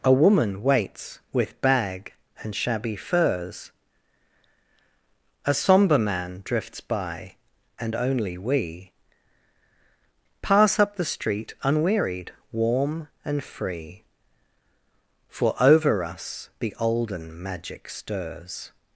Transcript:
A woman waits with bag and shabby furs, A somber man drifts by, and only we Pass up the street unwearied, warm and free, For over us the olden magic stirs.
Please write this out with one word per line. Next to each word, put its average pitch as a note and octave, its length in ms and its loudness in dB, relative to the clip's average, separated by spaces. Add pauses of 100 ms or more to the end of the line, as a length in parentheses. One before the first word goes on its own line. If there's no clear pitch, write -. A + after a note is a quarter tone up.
A B2+ 80 6
woman C3 520 4
waits - 560 -2 (120)
with - 300 -2
bag G#2+ 520 0 (280)
and G#2+ 140 -6
shabby A2 400 -2
furs, G2 720 -2 (1800)
A C#3+ 80 2
somber F#3 460 4
man F#2 440 -2
drifts - 380 -4
by, F#2 540 -6 (420)
and A2+ 180 -4
only A#2 400 -2
we F#2 580 -4 (1500)
Pass G#3 380 4
up G3+ 160 2
the F3 100 -2
street - 560 -4
unwearied, D3 720 0 (200)
warm C3+ 580 -2 (140)
and D3 200 -4
free, F2+ 640 -8 (1200)
For A#2 300 0
over C#3 440 6
us - 540 -10
the A2 220 -4
olden G2+ 600 -2
magic F2+ 480 -8
stirs. F2 840 -8 (240)